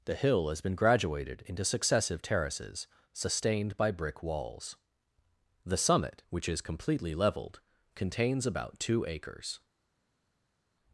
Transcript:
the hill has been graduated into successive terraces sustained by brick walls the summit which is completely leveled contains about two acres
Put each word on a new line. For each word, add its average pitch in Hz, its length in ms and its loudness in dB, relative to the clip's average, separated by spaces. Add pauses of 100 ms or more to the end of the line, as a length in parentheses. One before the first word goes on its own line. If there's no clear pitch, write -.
the 82 100 0
hill 101 340 4
has 78 120 -4
been 95 140 0
graduated 80 720 2
into 90 200 -4
successive 107 560 2
terraces 73 640 -2 (240)
sustained 107 640 0
by 107 160 2
brick 82 320 -6
walls 71 540 -6 (880)
the 92 120 2
summit - 520 4
which 87 180 -2
is 80 140 -2
completely 85 520 -2
leveled 92 460 0 (360)
contains 120 500 0
about 78 340 -4
two 117 260 0
acres - 540 -10 (1300)